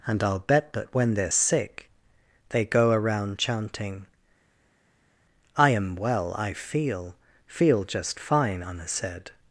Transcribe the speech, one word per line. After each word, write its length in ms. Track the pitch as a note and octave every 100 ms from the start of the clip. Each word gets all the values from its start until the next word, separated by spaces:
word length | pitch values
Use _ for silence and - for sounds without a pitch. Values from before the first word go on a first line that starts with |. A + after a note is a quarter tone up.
| -
"And 160 | G#2+
I'll 160 | G2+ F#2+
bet 340 | - D3 -
that 220 | - -
when 180 | B2+ A#2+
they're 180 | G#2 F2+
sick, 600 | - - D#3 G#2 - - _ _ _ _ _ _
they 140 | A#2+
go 260 | G#2 A#2+ A#2
around 460 | A2 A2 G#2+ G2+ G2
chanting, 720 | - A2+ G#2+ - G#2 G2 G2 _ _ _ _ _ _ _ _ _ _ _ _ _ _ -
'I 140 | C#3+
am 260 | A2+ F#2+ F2+
well; 380 | A2+ A2+ F2 F2+
I 160 | G#2
feel 640 | F2 - D3+ D3 F#2+ F2+ - _ _ _
feel 380 | - E3 A2+
just 340 | F#2+ G2 E2+ -
fine!'" 460 | - D3+ B2 F#2
Anna 260 | F2 F2 E2
said. 460 | - F#2+ F2 - - _